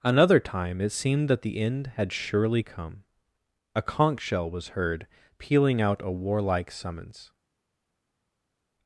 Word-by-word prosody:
Another 145 +10 +7
time 90 0 -6
it 105 - 0
seemed 140 +7 0
that 130 - +2
the 110 -1 -5
end 130 +5 -3
had 100 -3 -3
surely 110 +2 +1
come. 85 0 -13 0.7
A - - +1
conch 150 -5 +1
shell 85 -2 -2
was 85 -1 -9
heard 85 -3 -4 0.3
pealing 140 -5 +3
out 100 -1 +1
a 95 - -6
warlike 95 -1 -2
summons. 85 -2 -12
105 Hz, 135 wpm, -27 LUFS, 90-130 Hz, 0.7 s, Another